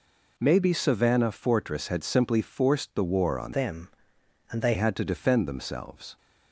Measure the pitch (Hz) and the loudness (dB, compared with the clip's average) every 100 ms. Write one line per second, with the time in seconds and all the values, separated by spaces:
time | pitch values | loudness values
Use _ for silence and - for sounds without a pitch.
0 | _ _ _ _ 127 185 180 175 - 107 | _ _ _ _ 2 4 2 0 0 2
1 | 117 123 113 - 123 113 - 76 - 87 | 2 2 0 -2 0 0 0 -8 -4 -4
2 | - 127 123 113 - - 131 147 - - | 0 0 2 0 -2 -2 0 0 -2 -4
3 | 90 95 87 65 57 135 123 82 87 _ | 0 0 0 -2 -4 -4 -4 -6 -14 _
4 | _ _ _ _ _ 117 123 98 110 101 | _ _ _ _ _ -2 0 0 0 0
5 | 95 87 - 123 76 65 - 62 - - | -4 0 2 2 0 -6 -8 -10 -10 -16
6 | - - _ _ _ | -20 -20 _ _ _